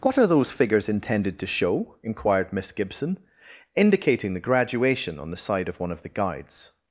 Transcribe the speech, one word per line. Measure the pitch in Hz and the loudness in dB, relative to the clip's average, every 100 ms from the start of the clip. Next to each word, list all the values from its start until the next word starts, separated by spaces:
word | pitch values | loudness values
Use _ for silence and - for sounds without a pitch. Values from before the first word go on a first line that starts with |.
"What | 262 262 | 2 4
are | |
those | 214 156 120 | 4 4 2
figures | - 117 107 104 | 2 2 4 2
intended | 107 - 110 98 90 | -2 0 0 0 -4
to | |
show?" | 90 - 90 120 233 _ | -4 0 0 0 -4 _
inquired | 113 107 107 95 92 | -10 -2 0 2 0
Miss | 98 - | -4 -6
Gibson, | - 98 - 151 190 _ _ - - _ | -6 -6 -4 -4 -6 _ _ -20 -20 _
indicating | - 208 196 - 120 101 | 2 4 4 2 0 0
the | 92 | -4
graduation | 117 127 123 123 131 127 - 73 | 0 2 2 0 0 0 -4 -8
on | 78 | -8
the | 87 | -4
side | - 98 90 | -2 -2 -2
of | - | -6
one | 87 | -6
of | 82 | -6
the | - | -8
guides. | - 98 71 71 - - _ _ | -4 -4 -4 -8 -8 -8 _ _